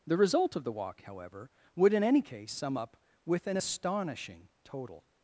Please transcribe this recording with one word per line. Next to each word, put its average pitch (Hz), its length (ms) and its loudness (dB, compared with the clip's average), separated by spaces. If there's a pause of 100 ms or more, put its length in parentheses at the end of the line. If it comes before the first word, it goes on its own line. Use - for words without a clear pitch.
The 160 100 2
result 233 380 4
of 160 80 -4
the 120 80 -4
walk, 101 320 -8
however, 98 460 -14 (260)
would 196 180 6
in 208 100 4
any 262 180 6
case 107 300 -12
sum 135 240 -6
up 117 260 -8 (240)
with 170 220 -2
an 190 120 0
astonishing 170 920 -6 (140)
total. 117 420 -12 (180)